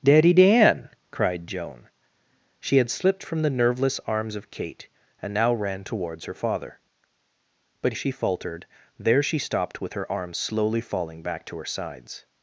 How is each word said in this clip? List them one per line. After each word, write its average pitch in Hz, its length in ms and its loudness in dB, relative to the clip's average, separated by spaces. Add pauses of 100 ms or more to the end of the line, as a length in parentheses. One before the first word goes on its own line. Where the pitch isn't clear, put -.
"Daddy 156 300 8
Dan!" 185 560 6 (220)
cried 90 340 0
Joan. 80 440 -10 (680)
She - 180 0
had 123 120 4
slipped - 340 -2
from 160 180 -4
the 156 80 2
nerveless 127 580 0
arms 110 280 -4
of 101 140 -10
Kate - 380 -10 (340)
and 101 120 -6
now 113 200 2
ran 98 300 -4
towards 85 420 -6
her 87 80 -8
father, 92 460 -4 (1000)
but 127 120 0
she 135 180 -4
faltered, 90 540 -4 (320)
there 113 240 4
she - 160 -2
stopped - 440 -4
with 92 120 -6
her 98 180 -6
arms 90 260 -6
slowly 110 420 0
falling 82 420 -6
back 85 240 -6
to 85 120 -10
her 78 80 -10
sides. 71 600 -10 (160)